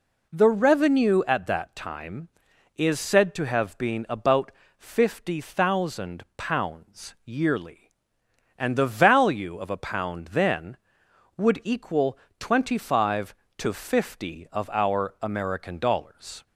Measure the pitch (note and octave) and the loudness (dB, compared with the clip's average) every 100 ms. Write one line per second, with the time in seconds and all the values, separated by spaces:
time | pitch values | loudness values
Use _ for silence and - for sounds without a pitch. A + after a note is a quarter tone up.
0 | _ _ _ D#3+ A3 G#3+ C4 D4+ D4+ C4+ | _ _ _ 4 4 6 4 4 4 4
1 | A3+ F#3+ - B2+ F2+ F2 - - - D2+ | 4 4 2 0 0 -4 -4 -12 -10 -10
2 | D#2+ A2 E3 _ _ _ _ - D#3+ D3+ | -10 -12 -14 _ _ _ _ -2 -2 0
3 | - G3+ G3 - C3+ B2 G#2+ - B2 A2+ | 4 4 4 -2 -2 -2 -2 -4 -4 -4
4 | A2+ A#2 C3+ C3+ - _ _ _ - - | -4 -2 2 2 2 _ _ _ -6 0
5 | A#3 - - E3 - - F#3 G3 F3 - | 0 0 -6 -6 -4 0 2 2 -2 -6
6 | F2+ F2 - - - D#3 F#2 D#2+ - - | -10 -10 -16 -12 -4 -2 -2 -8 -20 -20
7 | - - - B2 D#3+ A#2+ E2+ - _ _ | -20 -20 -14 -2 0 -2 -6 -20 _ _
8 | _ _ _ _ _ _ B2+ B2+ C3+ A2 | _ _ _ _ _ _ -2 0 0 6
9 | F3+ C4 A#3+ A2+ F#2 F2+ F#2+ G2 - G2+ | 6 8 4 0 -6 -8 -8 -6 -6 -6
10 | F2+ F2 E2 A#2+ F#3+ E2+ E2+ B2 _ _ | -4 -6 -4 0 0 -2 -6 -18 _ _
11 | _ _ _ - A3 G#3+ - A#3+ - D#3 | _ _ _ -2 0 0 -4 -8 -2 -2
12 | C3+ - _ _ - B3 B3+ A#3 - B2 | -2 -4 _ _ 0 0 0 -6 -2 0
13 | G#2 G#2 G2 - _ - A#2 G2 - B3+ | 0 -2 -6 -16 _ -6 -6 -6 0 0
14 | - - F#2 D#2+ - G#2 G2+ G#2+ G2+ G2 | 0 -10 -10 -10 -8 -6 -4 0 2 2
15 | G2 _ G#2+ G#2 F#2+ F#2+ - F2 B2 F#2+ | -2 _ -6 -4 -4 -6 -8 -4 0 0
16 | - _ - - _ | -2 _ -18 -18 _